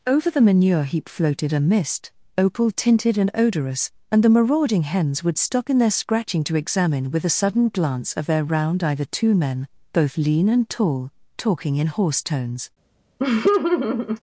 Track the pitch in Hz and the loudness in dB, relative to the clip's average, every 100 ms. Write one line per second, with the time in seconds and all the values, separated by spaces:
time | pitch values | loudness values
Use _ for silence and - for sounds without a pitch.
0 | - 277 339 311 220 185 185 170 139 160 | 0 0 0 4 6 6 4 2 0 -4
1 | - - 156 143 147 151 147 214 147 - | -6 -2 0 0 -2 0 2 2 0 -8
2 | - _ - - 190 - 233 - 240 226 | -12 _ -8 0 0 2 -2 0 2 2
3 | 233 208 196 - 233 175 135 131 - - | 2 0 -2 0 0 0 -4 -6 -8 -12
4 | _ 220 226 226 233 311 285 202 147 185 | _ 2 4 4 4 0 2 0 0 -2
5 | 151 139 170 165 - 247 247 262 233 - | -2 -2 -4 -2 -4 -4 0 2 2 0
6 | - 220 226 165 151 160 151 196 175 139 | -2 -4 -2 -4 0 -2 -2 0 0 0
7 | 131 160 170 - 196 214 233 - 156 127 | -2 -2 -2 -2 0 0 0 0 -2 -2
8 | 113 - 151 156 151 160 156 175 160 143 | -6 -6 -2 -2 0 -2 0 0 -2 -2
9 | 143 - 220 196 139 131 139 - - 175 | -4 -2 0 2 0 -4 -8 -14 -4 0
10 | 143 - 151 156 196 247 226 - 190 135 | 0 0 0 2 2 0 -2 -2 -2 -2
11 | 127 _ - - 226 170 151 143 156 147 | -6 _ -20 -6 -4 -2 -2 -2 -2 0
12 | 180 - - 143 123 123 - _ _ _ | -2 -2 -4 -4 -4 -8 -12 _ _ _
13 | _ _ 269 226 370 415 330 339 220 226 | _ _ -2 0 2 0 0 -2 -2 -4
14 | 240 220 _ | -6 -8 _